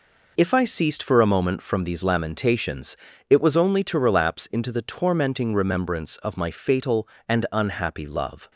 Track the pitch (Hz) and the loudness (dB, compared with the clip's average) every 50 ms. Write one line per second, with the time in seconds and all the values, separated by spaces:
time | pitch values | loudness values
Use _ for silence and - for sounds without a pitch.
0 | _ _ _ _ _ _ _ - 170 - - 262 254 - - - 170 151 - - | _ _ _ _ _ _ _ 0 2 4 4 2 2 2 0 0 0 0 0 -2
1 | - - 131 120 110 104 101 95 90 90 95 - - - - 95 90 85 85 82 | 0 4 4 6 6 6 4 2 2 0 -2 -4 -4 -4 -2 -2 -2 -4 -4 -2
2 | 90 92 90 85 82 80 78 - - 123 120 113 - - 71 65 64 - - _ | 0 0 0 0 -2 -4 -6 -2 0 0 0 0 -2 -6 -6 -6 -6 -8 -8 _
3 | - - - _ _ _ 139 139 131 156 139 165 175 196 196 196 196 - - 156 | -12 -20 -20 _ _ _ 4 4 4 4 4 4 2 2 2 0 -2 -2 -2 0
4 | 127 120 98 87 80 82 - - - - - 117 117 123 113 120 113 - - - | 2 2 2 4 2 0 -2 -4 -6 -4 -2 -4 -4 -2 -4 -6 -6 -6 -8 -4
5 | 175 180 175 165 143 135 131 - 123 113 107 101 95 95 92 90 90 82 87 82 | -2 0 0 0 0 -2 -2 -2 -2 0 0 0 0 2 0 -2 -2 -2 -4 -4
6 | 78 - - - - 104 - 90 85 85 - - - - 135 131 - 135 117 110 | -4 -6 -8 -6 -6 -8 -4 -4 -4 -4 -6 -6 0 0 0 0 2 0 0 0
7 | 107 _ - - _ - 117 117 104 - - 110 107 101 92 - 92 82 - - | -2 _ -18 -18 _ -2 0 0 0 0 -2 -2 -2 -2 -2 -4 -6 -6 -4 -6
8 | 76 71 73 78 69 62 - - - - _ | -10 -6 -6 -6 -6 -6 -8 -14 -20 -20 _